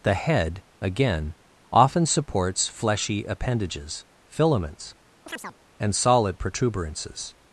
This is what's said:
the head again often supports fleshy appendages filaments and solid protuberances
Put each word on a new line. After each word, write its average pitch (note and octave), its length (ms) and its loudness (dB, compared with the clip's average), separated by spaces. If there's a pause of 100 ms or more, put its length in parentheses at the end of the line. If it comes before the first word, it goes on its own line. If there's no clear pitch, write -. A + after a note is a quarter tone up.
the G2+ 120 2
head F#2 480 0 (160)
again F2+ 560 -2 (360)
often C#3 360 6
supports F#2+ 600 0
fleshy G#2+ 560 -2
appendages G2 800 -4 (200)
filaments B2+ 720 0 (840)
and G#2 160 0
solid A#2 440 2
protuberances F#2+ 960 -4 (180)